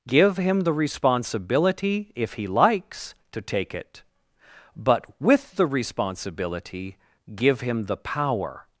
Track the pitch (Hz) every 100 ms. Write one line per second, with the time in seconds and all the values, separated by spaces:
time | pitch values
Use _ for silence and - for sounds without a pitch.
0 | - 135 196 185 185 196 170 151 151 -
1 | 135 123 117 107 92 127 180 185 196 202
2 | 208 - 113 - 98 98 185 190 - -
3 | - - _ 113 - 104 92 87 - -
4 | _ _ _ _ _ - - - 110 117
5 | - _ 160 277 - - 165 135 113 -
6 | 98 95 101 82 90 87 - 90 95 -
7 | _ _ - 101 131 127 123 117 98 95
8 | - 147 143 113 80 65 - _